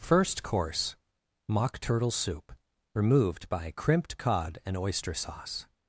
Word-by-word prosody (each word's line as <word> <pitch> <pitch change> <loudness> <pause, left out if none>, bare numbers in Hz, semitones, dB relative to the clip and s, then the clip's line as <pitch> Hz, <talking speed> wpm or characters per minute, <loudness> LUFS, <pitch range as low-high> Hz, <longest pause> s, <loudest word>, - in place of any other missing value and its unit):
First 180 +3 +4
Course - - 0 0.5
Mock 110 +5 0
Turtle 120 0 +1
Soup, - - -2 0.4
removed 110 - +4
by 85 -3 -4
Crimped 165 +3 +2
Cod 90 - 0
and 95 -1 -3
Oyster 90 -3 -2
Sauce. - - -5
110 Hz, 120 wpm, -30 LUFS, 90-130 Hz, 0.5 s, First